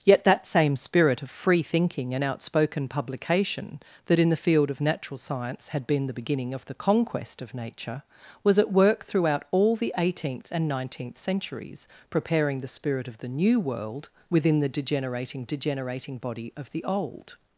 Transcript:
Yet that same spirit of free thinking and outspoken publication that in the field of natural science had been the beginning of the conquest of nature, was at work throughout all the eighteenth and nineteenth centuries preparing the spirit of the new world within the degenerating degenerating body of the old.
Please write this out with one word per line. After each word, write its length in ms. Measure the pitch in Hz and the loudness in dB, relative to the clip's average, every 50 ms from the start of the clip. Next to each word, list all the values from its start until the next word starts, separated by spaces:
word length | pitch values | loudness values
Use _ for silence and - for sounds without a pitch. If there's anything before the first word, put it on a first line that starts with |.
| _ | _
Yet 200 | 196 196 190 - | 8 6 8 8
that 240 | 196 190 196 - | 4 4 4 2
same 280 | - - 180 156 147 143 | 2 4 4 4 4 2
spirit 460 | 131 - - - 175 165 147 127 - | 0 -4 0 2 4 4 4 4 2
of 80 | 147 - | -4 -14
free 320 | - - - 196 180 175 | -14 -2 2 2 2 2
thinking 540 | 151 - - 165 175 175 - - 127 127 127 | 2 0 0 2 2 2 0 -4 -6 -4 -2
and 80 | 131 143 | -2 -2
outspoken 640 | 139 131 - - - - 160 156 151 - 156 139 | -2 -4 -6 -8 0 2 2 2 2 0 -4 -6
publication 920 | 127 - 147 123 120 131 - - - 170 185 202 - - - - - - 139 - - - - _ | -4 -4 -6 -6 -6 -10 -10 -2 0 0 0 0 -2 -4 -8 -10 -12 -14 -16 -18 -20 -20 -20 _
that 120 | - 175 165 | 2 4 4
in 100 | 165 165 | 6 4
the 120 | 165 - | 2 2
field 300 | - 175 165 151 147 139 | 2 4 4 4 4 2
of 100 | 139 - | 0 0
natural 360 | 147 151 165 - - - 143 | 0 0 0 -2 -6 -12 -12
science 520 | 131 - - 143 127 123 123 135 - - - | -12 -6 -6 -6 -4 -4 -6 -8 -10 -10 -6
had 160 | - 147 123 | -6 -6 0
been 220 | - 147 139 139 | 0 0 0 0
the 60 | 131 120 | -4 -6
beginning 400 | 123 117 - 147 135 127 123 131 | -8 -4 -4 -4 -2 -2 -6 -8
of 120 | 131 - | -8 -10
the 80 | - 127 | -12 -14
conquest 680 | _ - 196 208 233 233 233 - - - - - - | _ 0 2 4 4 2 0 -4 -8 -8 -8 -10 -12
of 120 | 131 113 - | -12 -10 -10
nature, 480 | 123 117 113 - - - 120 117 139 _ _ _ _ - - - _ _ | -10 -10 -10 -10 -10 -10 -8 -8 -10 _ _ _ _ -20 -20 -20 _ _
was 140 | 208 196 | 4 6
at 140 | 208 202 - | 6 4 4
work 340 | 190 190 190 202 220 - - | 4 6 6 6 4 2 -4
throughout 400 | - - 190 175 156 147 143 - _ | -2 0 2 2 2 0 0 -2 _
all 240 | - 185 202 220 226 | 2 4 4 4 2
the 180 | 214 233 226 - | 0 -2 -4 -2
eighteenth 500 | 180 170 185 180 - - 139 127 117 - - | 0 -2 -2 -2 -4 -6 -6 -6 -8 -10 -6
and 160 | - 165 160 | -2 -2 0
nineteenth 520 | 151 139 131 131 131 - - 127 123 117 - | 0 -2 -2 -4 -6 -8 -8 -10 -10 -10 -8
centuries 680 | - - 190 196 - - 135 110 101 - - - - _ - - _ _ | -4 -4 -2 -2 -4 -6 -10 -10 -10 -12 -14 -16 -18 _ -20 -20 _ _
preparing 500 | - 165 - - 165 160 151 143 139 131 | -4 -4 -2 0 0 2 2 0 -2 -4
the 80 | 123 | -6
spirit 400 | 131 - - - 151 139 131 123 | -8 -10 -6 -4 -2 -2 -2 -4
of 120 | 131 110 - | -8 -10 -10
the 100 | - 123 | -10 -6
new 300 | 127 143 180 220 247 240 | -2 2 2 2 2 2
world 500 | 175 135 120 - 104 110 113 143 151 - _ _ _ _ | 0 -2 -4 -4 -6 -8 -10 -12 -14 -16 _ _ _ _
within 300 | 175 165 139 165 151 151 | 0 2 4 4 4 4
the 100 | 143 139 | 2 0
degenerating 760 | - 151 139 - 147 139 131 127 123 123 127 - - 135 120 | -2 -4 -2 -2 -2 -2 -2 -4 -6 -6 -6 -6 -8 -10 -6
degenerating 760 | - 151 139 - 151 139 135 131 127 127 131 - - 135 117 | -6 -8 -4 -4 -4 -4 -4 -4 -6 -6 -8 -8 -10 -10 -8
body 340 | - 127 113 113 113 - _ | -8 -8 -6 -6 -10 -10 _
of 160 | 151 135 - | -12 -14 -8
the 120 | - 120 - | -8 -6 -4
old. 520 | - 190 202 180 120 - - - - - _ _ _ _ | -2 -2 -2 -2 -6 -8 -14 -16 -18 -20 _ _ _ _